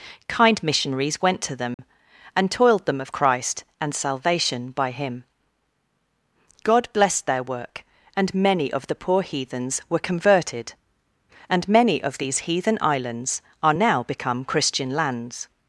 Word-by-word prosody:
Kind 225 -5 +5
missionaries 140 -1 0
went 185 0 +2
to 140 - -4
them, 125 +1 -7 0.5
and 190 0 +2
toiled 235 -5 +4
them 135 - -2
of 135 - -10
Christ, 130 -3 +1 0.2
and 150 -2 -4
salvation 135 -2 -1
by 130 -1 -2
Him. 125 -1 -8 1.4
God 235 +3 +3
blessed 200 -4 +3
their 130 -1 -1
work, 125 -1 -9 0.3
and 195 -1 0
many 190 -8 +2
of 135 0 -5
the - - -3
poor 185 +1 +1
heathens 130 -6 -5
were 165 - 0
converted, 170 - +1 0.8
and 180 -1 +1
many 225 +1 +5
of 140 0 -4
these 135 -1 -1
heathen 185 +6 -1
islands 125 -4 -1 0.2
are 155 -1 +6
now 215 - +3
become 125 0 -4
Christian 140 -3 +1
lands. 130 -5 -4
145 Hz, 140 wpm, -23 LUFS, 130-185 Hz, 1.4 s, are